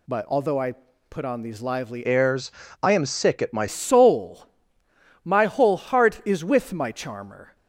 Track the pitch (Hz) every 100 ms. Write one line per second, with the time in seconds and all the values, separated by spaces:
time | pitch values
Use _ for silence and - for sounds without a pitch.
0 | - 120 - 139 139 139 127 123 _ _
1 | _ - 139 120 113 107 123 127 117 120
2 | 120 127 131 131 - - - - 190 208
3 | 135 - 202 - - 110 104 - - 247
4 | 247 131 87 - - _ _ _ _ _
5 | _ _ 165 196 214 - 226 185 - 254
6 | 233 - 208 185 175 269 - 175 127 -
7 | 131 101 101 101 - _